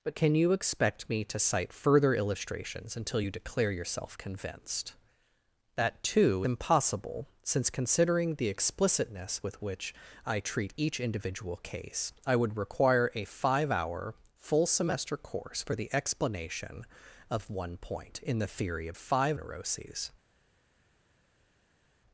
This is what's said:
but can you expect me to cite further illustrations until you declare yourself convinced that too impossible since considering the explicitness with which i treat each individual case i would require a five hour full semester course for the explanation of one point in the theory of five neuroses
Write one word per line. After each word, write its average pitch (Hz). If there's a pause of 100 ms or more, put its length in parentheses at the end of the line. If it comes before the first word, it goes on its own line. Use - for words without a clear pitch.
but 151
can 151
you 165
expect -
me 110
to -
cite 92
further 143
illustrations 101
until 113
you 98
declare 104
yourself -
convinced - (800)
that 117
too 107
impossible - (140)
since -
considering 170
the 117
explicitness -
with -
which 98 (320)
i 110
treat -
each 151
individual 98
case - (140)
i 131
would 110
require 123
a 107
five 135
hour 87 (240)
full 156
semester 165
course -
for -
the 107
explanation 110 (460)
of 113
one 90
point -
in 117
the 104
theory 82
of 87
five 139
neuroses - (2000)